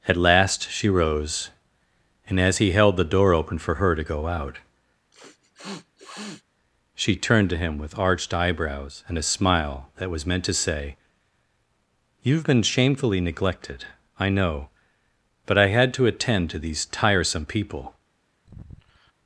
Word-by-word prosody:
At 95 - +3
last 90 +2 +4
she 105 - -1
rose, 80 -4 -1 0.8
and 95 - -1
as 95 +1 +3
he 105 -2 +3
held 100 -2 +5
the 90 - +3
door 95 +3 +3
open 80 0 -2
for 80 +1 -3
her 95 -2 +1
to 80 - -5
go 80 0 -6
out, 75 -7 -7 2.4
she - - 0
turned 110 -5 +3
to 90 - -2
him 80 -3 -4
with 75 +8 -12
arched 95 -4 0
eyebrows 80 -5 -3
and 85 - -6
a - - -6
smile 75 -4 0
that 95 0 -7
was 80 -1 -7
meant 90 0 -2
to - - -1
say, 75 -6 -2 1.3
"You've 150 +5 0
been 135 -6 +3
shamefully 125 -1 +2
neglected, 85 -2 -5 0.3
I 95 +1 +1
know, 85 -7 -2 0.8
but 100 - +2
I 100 0 +8
had 125 +5 +3
to 130 -2 +2
attend 105 -6 0
to - - -8
these 80 -1 -4
tiresome 75 - +1
people." 105 -2 -7
90 Hz, 145 wpm, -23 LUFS, 80-100 Hz, 2.4 s, I